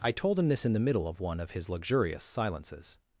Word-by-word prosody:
I 115 - +4
told 190 +10 +1
him 165 -4 +4
this 140 -3 +4
in 115 - +3
the 110 - +2
middle 110 - +2
of 85 +3 -8
one 85 -3 -4
of 85 -1 -8
his 90 -2 -6
luxurious 85 -2 0
silences. - - -2
110 Hz, 245 wpm, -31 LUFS, 85-140 Hz, -, I